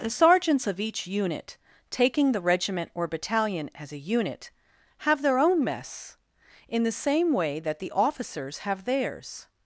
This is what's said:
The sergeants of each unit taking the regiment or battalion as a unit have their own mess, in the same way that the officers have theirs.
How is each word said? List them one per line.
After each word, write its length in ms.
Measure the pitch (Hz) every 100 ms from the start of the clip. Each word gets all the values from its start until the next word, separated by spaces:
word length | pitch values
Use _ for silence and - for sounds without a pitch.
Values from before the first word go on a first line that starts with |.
The 80 | 226
sergeants 560 | - 330 359 330 277
of 140 | 214 180
each 260 | 220 -
unit 520 | 175 202 190 156 - - _ _ _
taking 400 | - 254 294 277
the 100 | 220
regiment 480 | 175 180 - 185 165
or 100 | -
battalion 640 | 170 160 - 220 214 180 147
as 160 | - 147
a 80 | 147
unit 500 | 147 233 180 - - _ _ _ _ _
have 160 | 302 294
their 160 | 285 254
own 260 | 320 359
mess, 540 | 214 120 - - - _ _ _ _ - _
in 140 | 233
the 100 | 226
same 420 | 226 294 302 349
way 260 | 233 160 147
that 180 | 160 151
the 140 | 190
officers 760 | - 247 - - 156 135 -
have 200 | 202 190
theirs. 600 | 190 269 185 80 - - - _